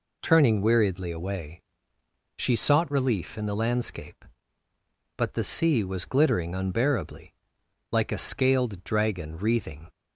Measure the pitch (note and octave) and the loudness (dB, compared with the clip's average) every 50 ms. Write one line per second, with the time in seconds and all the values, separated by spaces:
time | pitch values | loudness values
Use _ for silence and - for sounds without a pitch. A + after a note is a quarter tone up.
0 | _ _ _ _ - - E3 E3 D3 A#2+ A2 G2+ F#2+ A2 A#2 A#2 G#2+ G2 E2+ - | _ _ _ _ 0 4 4 6 6 4 4 4 4 4 4 4 4 2 0 -2
1 | F#2+ F2 E2 E2 F2 F#2+ G2 F2+ D#2+ D2+ D#2+ - _ _ _ _ _ _ _ _ | -6 -6 -4 -4 -4 -4 -4 -6 -6 -10 -14 -16 _ _ _ _ _ _ _ _
2 | _ _ _ _ _ _ _ - - - A#2+ - - - C#3+ D#3 E3+ C3 C#3+ C#3 | _ _ _ _ _ _ _ -6 -2 0 0 0 2 2 2 2 2 0 -2 0
3 | B2+ C3 A2 F#2 E2+ - - G#2+ G#2+ G#2 G2+ G#2 A2 A#2 A#2+ B2 A#2 - - - | 0 0 0 -2 -4 -8 -8 -4 -4 -2 -2 -2 0 0 0 -2 -2 -4 -8 -10
4 | D#2 E2 - _ - - - _ _ _ _ _ _ _ _ _ _ _ _ _ | -12 -12 -16 _ -20 -20 -20 _ _ _ _ _ _ _ _ _ _ _ _ _
5 | _ _ _ - A#2 A2 - A#2 G#2+ - - - D#3+ E3 D3+ A#2 G2 F#2 F#2+ F#2 | _ _ _ -4 -4 -2 -2 -2 2 2 2 4 4 2 2 2 0 0 -2 -4
6 | - - - C3+ D#3 D3 A#2+ F2+ E2 E2+ F2 F#2+ F#2+ F#2+ F#2 A2+ B2+ D3 C#3 G2+ | -4 -2 2 2 2 4 2 0 0 -2 -4 -2 -2 -2 0 0 0 0 0 -2
7 | E2 - D#2 - - - _ _ _ _ _ _ _ _ _ _ _ _ - A2+ | -4 -6 -12 -16 -18 -20 _ _ _ _ _ _ _ _ _ _ _ _ -2 -2
8 | A2 - A#2 G2+ - - - - C3+ C3 C3 C3 B2+ A2+ G#2+ F2 _ - A2 G#2+ | 0 0 -2 0 0 0 0 2 2 2 2 2 0 -2 -4 -8 _ -2 0 0
9 | G#2+ A2 G2+ - D#2 D#2 D#2+ D#2+ F#2+ A2+ A#2+ A2+ - - D2 D2 D#2+ - _ _ | 2 0 -2 -4 -6 -8 -6 -2 0 2 2 0 0 -4 -10 -10 -14 -18 _ _
10 | _ _ _ | _ _ _